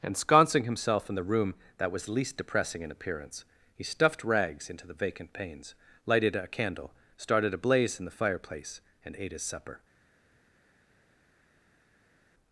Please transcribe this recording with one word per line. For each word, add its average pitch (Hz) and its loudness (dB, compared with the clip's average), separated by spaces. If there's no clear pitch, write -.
Ensconcing 151 6
himself 113 -2
in 104 -4
the 92 -4
room 107 2
that 92 -2
was 104 -6
least 127 -2
depressing - -2
in 80 -8
appearance 73 -10
he 90 -10
stuffed - 2
rags 92 0
into 85 -12
the 87 -14
vacant 85 -6
panes, 82 -10
lighted 110 4
a 92 -4
candle, 87 -4
started 107 2
a 90 -4
blaze 123 4
in 92 -8
the 85 -8
fireplace, 90 -4
and 80 -10
ate 95 -8
his 78 -10
supper. - -10